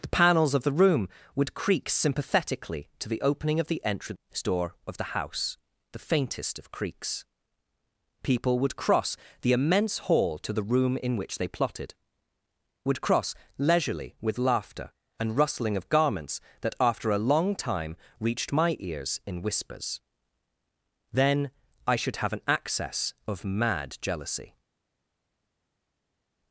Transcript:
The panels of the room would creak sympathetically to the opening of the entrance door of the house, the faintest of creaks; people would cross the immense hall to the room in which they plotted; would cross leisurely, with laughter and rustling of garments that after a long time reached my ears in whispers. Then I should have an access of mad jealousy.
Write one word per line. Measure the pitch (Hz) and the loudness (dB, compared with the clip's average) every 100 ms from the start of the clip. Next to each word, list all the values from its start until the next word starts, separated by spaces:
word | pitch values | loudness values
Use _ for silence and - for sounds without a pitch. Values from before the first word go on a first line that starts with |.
The | - | -2
panels | - 175 170 151 | 4 6 6 4
of | 135 | 2
the | 143 | 2
room | 143 190 151 95 - - | 6 6 6 0 -6 -8
would | - 139 | -2 -2
creak | - - 165 - | -2 0 0 0
sympathetically | - 147 143 - 185 - 131 - 80 - _ | 0 2 0 2 0 0 -6 -4 -8 -8 _
to | 107 | -6
the | 110 | 0
opening | 139 147 156 156 | 0 2 0 0
of | 156 | 0
the | 165 | -2
entrance | 107 98 - 95 _ - | -2 -4 -6 -10 _ -4
door | 110 90 87 - - | 0 0 0 -6 -10
of | 92 | -6
the | - | -4
house, | 104 76 - - - _ _ _ | -4 -4 -4 -6 -6 _ _ _
the | - | -16
faintest | - 156 131 - - - | 0 0 0 -4 -6 -8
of | - | -12
creaks; | - 95 - - - - _ _ _ _ _ _ _ _ _ | -6 -6 -4 -10 -10 -12 _ _ _ _ _ _ _ _ _
people | - 123 127 123 | -2 0 2 2
would | 135 | 0
cross | - - 165 - - - - | -2 2 2 2 -10 -16 -2
the | 123 | 2
immense | 123 147 190 214 - | 4 4 2 2 -4
hall | - 156 92 78 | 2 4 4 -2
to | - | -4
the | 107 | -4
room | 101 127 127 127 | 2 2 2 0
in | 123 117 | -2 -2
which | 87 - | -4 -4
they | 90 | -6
plotted; | - 135 - 67 - _ _ _ _ _ _ _ _ | -2 -2 -2 -12 -12 _ _ _ _ _ _ _ _
would | 135 135 | -2 -2
cross | - 160 - - - - | 2 2 0 -12 -16 -2
leisurely, | 143 175 139 85 64 _ | 2 2 2 -4 -6 _
with | 110 107 | -4 0
laughter | 127 117 - - - _ _ _ | 0 0 -2 -12 -12 _ _ _
and | 113 | -2
rustling | 117 147 - 113 | 2 0 0 0
of | 98 - | -2 2
garments | 156 156 95 76 - - _ | 2 2 0 -6 -12 -14 _
that | 113 - | -6 2
after | 123 113 113 | 0 2 0
a | 104 | 0
long | 117 151 185 | 4 2 2
time | 202 135 92 80 80 - _ | -2 -2 -2 -4 -10 -16 _
reached | 113 120 - | -4 -2 -2
my | 147 170 160 | 2 2 0
ears | 95 76 67 - | -4 -6 -6 -8
in | - 90 | -6 -4
whispers. | 101 - - - - - _ _ _ _ _ _ _ _ _ _ _ | -4 -4 -8 -10 -10 -10 _ _ _ _ _ _ _ _ _ _ _
Then | 120 139 143 139 _ _ _ - | 2 2 2 -2 _ _ _ -2
I | |
should | 123 - - | 0 -2 -2
have | 104 | -4
an | 107 - | -2 -2
access | 151 - - 82 - - - - | -2 -2 -6 -4 -6 -8 -8 -8
of | 98 | -6
mad | 101 98 117 87 69 - | -4 0 0 -2 -6 -6
jealousy. | - 82 71 - 50 _ _ _ _ _ _ _ _ _ _ _ _ _ _ _ _ _ _ _ _ | -6 -4 -6 -8 -10 _ _ _ _ _ _ _ _ _ _ _ _ _ _ _ _ _ _ _ _